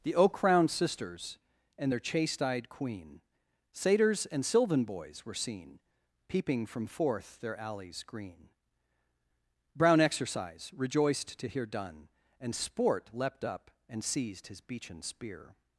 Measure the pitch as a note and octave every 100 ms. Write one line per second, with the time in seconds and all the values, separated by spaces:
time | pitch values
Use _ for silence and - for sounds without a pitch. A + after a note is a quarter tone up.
0 | - E3 F#3+ - G3 F3+ D#3+ - F3 -
1 | F2 F2 - - _ _ _ - C#3 A#2+
2 | - E3 D#3+ - C3+ B2+ A#2 - C3+ G2+
3 | D#2 D2 _ _ _ _ _ - F#3 G#3
4 | A3 G#3 - D3 B2+ A3+ A#3+ D3 A2 F#2
5 | D2+ D2+ A#2 G2 - G2+ D#2 - _ _
6 | _ _ _ F#3 F3 B2+ A2 B2 A2 -
7 | D#3 G#2 - - A#2 G#2+ A2 G#2 F2+ E2
8 | - A2+ G2 E2 D#2 _ _ _ _ _
9 | _ _ _ _ _ _ _ C#3 E3 D#3+
10 | D#3 - B2 B2 F2+ E2 - - C3 D3
11 | D3 C#3 - - A#2 C3+ A2 A2 F#2 D2+
12 | D#2 _ _ _ B2 A2 - - A#3+ G2+
13 | - A#2 C3 _ A#2 F#2+ _ _ _ A2
14 | - D3 A#2 F#2 - G2 - A#2+ - E2+
15 | - - A#2+ E2+ D2+ _ _